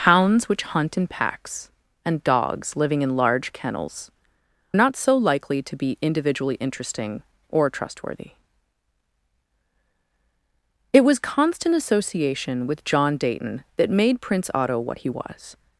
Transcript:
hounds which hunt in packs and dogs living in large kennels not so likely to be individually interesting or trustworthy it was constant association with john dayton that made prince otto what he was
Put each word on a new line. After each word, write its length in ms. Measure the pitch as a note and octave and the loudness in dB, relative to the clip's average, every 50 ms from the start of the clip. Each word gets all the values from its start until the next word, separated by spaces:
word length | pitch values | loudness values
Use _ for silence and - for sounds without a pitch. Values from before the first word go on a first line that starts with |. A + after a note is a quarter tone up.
| - | 6
hounds 440 | F3 F3 F#3 F#3 G3 G#3+ A#3 - - | 6 6 6 6 4 4 2 2 0
which 140 | G3+ - - | -4 -4 -4
hunt 340 | - - D#3+ D3+ D#3+ - | -2 -2 0 0 0 -2
in 80 | F#3+ F#3 | -4 -4
packs 640 | - - - A#2 - - - _ - - - - - _ _ _ _ _ _ _ | -4 -4 -4 -4 -4 -4 -8 _ -14 -14 -14 -14 -16 _ _ _ _ _ _ _
and 200 | E3+ E3 D3 _ | -4 -4 -2 _
dogs 520 | D3 C3 B2 - C2+ - - - - - | 2 2 2 2 -2 -4 -6 -8 -10 -4
living 280 | D3+ D3+ C#3+ D3+ D3 C#3 | -2 -2 0 0 0 0
in 120 | C3 C3 | 0 0
large 380 | B2+ B2+ A#2 A#2+ C3 B2 - - | 2 2 2 2 0 -4 -8 -12
kennels 560 | - - B2+ G#2+ D#2+ D#2+ C#2+ - - - - _ _ _ _ _ _ _ _ _ _ _ _ - | -8 -6 -6 -6 -6 -8 -8 -10 -14 -18 -18 _ _ _ _ _ _ _ _ _ _ _ _ 2
not 220 | G3 A#3 C4+ C4 | 2 2 2 0
so 180 | - - C4 C4+ | 0 0 2 2
likely 480 | C4 A3+ F3 C#3 C#3+ - - C#3+ C#3 | 4 4 2 0 0 -2 -4 -4 -4
to 140 | C3+ - - | -4 -6 -8
be 220 | C3+ C#3 C3+ - _ | -4 -4 -4 -4 _
individually 540 | - D#3 D#3+ D#3 C#3+ D3 C3+ - C3+ C#3 B2+ | -2 -2 -2 0 -2 -2 -2 -2 -2 -4 -4
interesting 680 | - - C3+ - - B2+ - - - A2+ G#2+ G#2 A2+ - _ _ _ _ _ | -2 -4 -6 -6 -6 -10 -8 -6 -6 -6 -6 -8 -10 -12 _ _ _ _ _
or 180 | - D#3+ D3 C3+ | 0 2 2 2
trustworthy 640 | - - - - - - - - - - - - _ _ _ _ _ _ _ _ _ _ _ _ _ _ _ _ _ _ _ _ _ _ _ _ _ _ _ _ _ _ _ _ _ _ _ _ _ _ _ _ _ _ _ _ _ _ _ _ _ _ _ _ - | 0 -4 -8 -8 -10 -12 -10 -10 -10 -10 -14 -18 _ _ _ _ _ _ _ _ _ _ _ _ _ _ _ _ _ _ _ _ _ _ _ _ _ _ _ _ _ _ _ _ _ _ _ _ _ _ _ _ _ _ _ _ _ _ _ _ _ _ _ _ 6
it 80 | C#4 | 8
was 160 | B3 C#4 D4 - | 8 8 4 2
constant 580 | - - - - D4 E4 E4+ - - E4+ E4+ | 0 -4 0 2 2 2 0 -2 0 0 0
association 920 | E4 - - G#3+ G#3 G3 - - F3+ D3+ C#3 C3+ - - - B2+ B2 B2 | 0 2 2 2 2 2 -2 -2 -2 0 0 -2 -2 -4 -4 -4 -2 -2
with 200 | B2+ D3+ - _ | -2 -4 -6 _
john 320 | - - C#3+ C#3+ D3 D3 C3+ | 0 2 2 2 2 0 0
dayton 460 | - B2 A2+ - - G#2+ G#2 C3+ - _ _ | 0 -2 -2 -2 -6 -8 -8 -10 -12 _ _
that 140 | - B2+ G#2+ | 0 0 2
made 320 | F#3+ - - A#3+ C4 A#3+ | 4 2 4 2 2 0
prince 280 | - - G3+ F#3 F3+ - - | -2 -2 -2 -2 -2 -2 -2
otto 260 | C3+ C3 B2+ B2+ A#2 | 0 0 0 0 -2
what 200 | A#2+ B2 B2 - | -2 -4 -8 -6
he 100 | - | -6
was 500 | C3 B2 - - - - - - - - _ _ _ _ | -6 -6 -6 -8 -10 -12 -16 -18 -20 -20 _ _ _ _